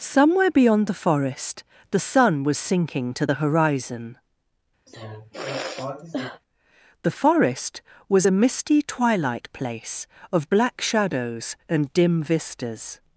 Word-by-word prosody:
Somewhere 335 +7 +5
beyond 235 - +5
the 210 -5 -4
forest 145 -5 -2 0.3
the 200 - +2
sun 215 - +3
was 145 0 0
sinking 155 - -2
to 150 +3 -2
the 145 0 -1
horizon. 135 -6 0 2.9
The - - 0
forest 305 +3 +1 0.3
was 195 0 +4
a 200 - +5
misty 260 +8 +3
twilight 205 - -1
place 120 -4 -8 0.2
of 175 -3 -1
black 230 +5 +2
shadows 130 - -1
and 150 -5 -1
dim 175 -2 +3
vistas. 135 -7 -5
165 Hz, 110 wpm, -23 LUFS, 135-220 Hz, 2.9 s, Somewhere